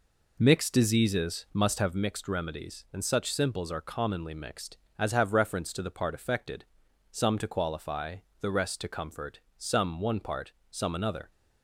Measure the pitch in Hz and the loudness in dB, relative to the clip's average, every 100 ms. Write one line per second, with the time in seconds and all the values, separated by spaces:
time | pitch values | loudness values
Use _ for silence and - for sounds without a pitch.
0 | _ _ _ - 117 160 - 127 110 113 | _ _ _ 4 6 6 6 4 6 6
1 | 113 95 82 - - 101 101 - 98 90 | 4 2 0 -4 -4 2 2 2 0 0
2 | 104 - - 92 85 - 82 - - 98 | -2 -4 -4 -4 -4 -8 -12 -16 -12 -6
3 | - 127 - - 143 104 85 80 - - | -2 0 0 0 0 -2 -4 -6 -6 -4
4 | 117 92 80 78 69 - - - _ - | -2 -2 -6 -8 -10 -12 -16 -16 _ -4
5 | 107 117 104 110 107 95 82 - 90 - | 0 2 4 4 4 -2 -6 -6 -8 -4
6 | 87 80 - 120 - 67 - _ _ _ | -4 -4 -4 -4 -4 -12 -14 _ _ _
7 | _ - 113 110 107 - 82 78 - 76 | _ 0 2 2 -2 -2 -2 -2 -6 -6
8 | 78 95 _ _ 101 98 90 - - - | -6 -10 _ _ -2 0 -2 -4 -8 -6
9 | 80 - 73 - _ _ - 120 92 82 | -8 -8 -10 -12 _ _ 0 0 0 -2
10 | 107 110 - 69 73 _ _ - 92 82 | -2 -2 -2 -4 -6 _ _ -4 -2 0
11 | 110 85 - _ _ _ | -2 -4 -12 _ _ _